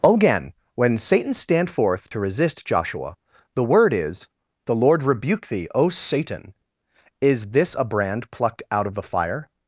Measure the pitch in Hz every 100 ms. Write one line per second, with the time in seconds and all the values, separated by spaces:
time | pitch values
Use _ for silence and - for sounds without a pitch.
0 | 170 220 196 98 67 - _ - 123 113
1 | - 196 277 254 - 165 175 - 104 92
2 | - 110 98 104 165 - - 95 80 80
3 | 67 - _ _ _ - 117 185 226 98
4 | 78 90 - _ _ _ - 113 131 165
5 | 135 117 135 220 - 104 80 - 170 -
6 | - 143 160 95 - _ _ _ _ _
7 | _ _ 139 127 104 127 185 - 117 104
8 | 98 107 - - 117 - - 104 101 101
9 | - 92 85 123 151 _